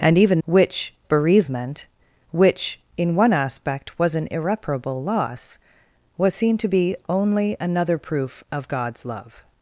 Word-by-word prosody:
And 160 +2 +5
even 185 -5 +5
which 185 +2 +3
bereavement, 150 -4 +2 0.5
which 185 +2 +3 0.2
in 170 0 0
one 225 +4 +5
aspect 135 +2 -2
was 170 -1 +2
an 160 - -3
irreparable 145 - -4
loss, 205 - -3 0.6
was 190 +1 +3
seen 225 0 +2
to 220 - +1
be 185 -1 +1
only 205 +2 +1
another 175 -1 0
proof 140 -4 -6
of 145 -2 -7
God's 120 -4 -5
love. 115 -1 -11
170 Hz, 135 wpm, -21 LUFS, 135-190 Hz, 0.6 s, And